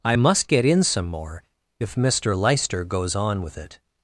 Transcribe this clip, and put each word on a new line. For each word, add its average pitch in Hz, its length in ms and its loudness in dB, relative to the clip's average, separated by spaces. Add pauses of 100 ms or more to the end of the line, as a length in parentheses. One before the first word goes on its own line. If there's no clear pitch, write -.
I 117 120 2
must 135 340 2
get 123 160 2
in 170 180 4
some 90 260 0
more, 80 360 -10 (340)
if 113 200 -4
Mister 123 360 0
Leicester 95 520 0
goes 90 280 -4
on 101 280 -2
with 80 160 -10
it.' - 220 -16 (240)